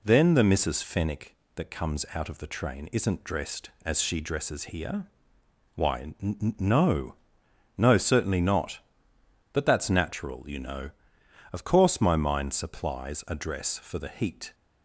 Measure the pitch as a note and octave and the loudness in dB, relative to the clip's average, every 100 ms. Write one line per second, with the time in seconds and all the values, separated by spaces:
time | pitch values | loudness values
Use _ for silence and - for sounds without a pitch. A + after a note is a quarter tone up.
0 | G#2 A#2+ E3+ D#3 G#2 F#2+ E2+ D2 - F#2 | 6 6 8 6 6 4 2 -4 -4 -2
1 | D#2+ D2 - _ _ - E2 - E2 D2 | 0 -2 -12 _ _ -10 -10 -4 -4 -4
2 | - E2 D#2 C#2+ - - D#2+ C2+ D2 A2+ | -6 -6 -8 -8 -10 -8 -8 -8 -6 -2
3 | - F2 - D#2+ C#2 - - _ E2 D#2+ | -2 -4 -4 -6 -6 -10 -14 _ -6 -2
4 | - E2+ D#2 D#2 - C#2+ - E2 - G3+ | -2 -4 -4 -6 -6 -10 -10 -10 -6 -6
5 | - _ _ _ _ _ _ - D#2 B1+ | -8 _ _ _ _ _ _ -2 -2 -2
6 | D2 - G2 G#2+ A2 - F#2+ B2 F3 D#2+ | -8 -6 -6 -2 -4 0 2 4 4 0
7 | B1 - _ _ _ _ _ - A#2 G#2 | -4 -14 _ _ _ _ _ 2 6 6
8 | - B2+ F#2+ F#2 F2+ G2 - - _ _ | 6 2 4 2 4 2 -2 -14 _ _
9 | _ _ _ _ _ C#3+ C#3 C3 - F#2 | _ _ _ _ _ -2 2 0 2 0
10 | E2+ - C#2+ B1+ C#2+ C#2+ B1+ C2+ C2+ _ | 0 -6 -10 -10 -10 -10 -8 -8 -10 _
11 | _ _ _ - - - - F3+ F#3 - | _ _ _ -20 -12 -10 2 6 6 4
12 | F#2+ D#2+ D2 C#2+ C#2 - - - D#2 C2 | 4 4 2 0 -4 -6 -8 -6 -6 -6
13 | C2 D2+ - D2+ D#2+ C#2+ - - - E2 | -8 -12 -8 -8 -6 -6 -6 -8 -10 -10
14 | C#2+ - G#2 - - _ _ _ | -10 -6 -6 -6 -18 _ _ _